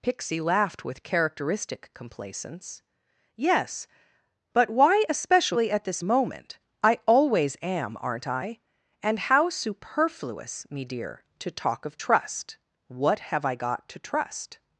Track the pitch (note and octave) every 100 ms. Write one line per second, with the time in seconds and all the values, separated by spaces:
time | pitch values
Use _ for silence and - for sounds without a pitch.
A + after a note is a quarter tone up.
0 | - B3+ - E3 D#3+ F#3+ G3+ - C3 C3
1 | - F3 D#3 - C#3+ G#3+ - - - -
2 | A#2+ - G2+ - A2 E3+ - - _ _
3 | _ _ _ - D4+ E4 - - - _
4 | _ _ _ _ _ A#3 A#3+ A3+ D4 G4+
5 | G#4+ D4+ - F4+ - B3 A3+ G#3 - F3+
6 | F3 B3+ G#3 D2 _ - _ _ G#3+ A#3
7 | - A#3+ D4 G#3 C#3+ - F3 F#3 A2 G#2+
8 | B2 A#2+ C3+ B2+ F#3 A#3 _ _ _ _
9 | G#3+ A3 - C4+ F4 - A3 G3 - -
10 | D#4+ - C3 G2+ A#2 - - C#3+ B2+ B2
11 | F#2+ A1+ _ _ - - B2+ A#2 D3+ -
12 | - A3 - - - - _ _ _ B2+
13 | C#3+ G#3+ - D#3 C#3+ B2+ A#2+ - - -
14 | - D#4 - - - - _